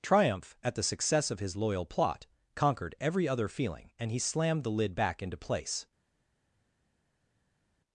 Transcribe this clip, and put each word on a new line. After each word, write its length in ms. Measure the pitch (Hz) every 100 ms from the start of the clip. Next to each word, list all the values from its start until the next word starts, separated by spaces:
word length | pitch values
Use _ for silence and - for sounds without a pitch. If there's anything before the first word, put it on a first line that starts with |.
Triumph, 540 | - 196 165 95 - -
at 100 | 123
the 80 | -
success 480 | - 101 - 156 -
of 100 | 104
his 160 | 98
loyal 300 | 90 107 95
plot, 400 | 87 - 147 - - _ _
conquered 400 | - 147 127 85 -
every 280 | 147 190 160
other 200 | 127 104
feeling 440 | - 120 64 - _
and 100 | 113
he 80 | 123
slammed 460 | - 156 160 160
the 80 | 117
lid 240 | 107 107
back 260 | 90 104 -
into 160 | 92 87
place. 480 | - 101 - - - _ _ _ _ _ _ _ _ _ _ _ _ _ _ _ _ _ _ _ _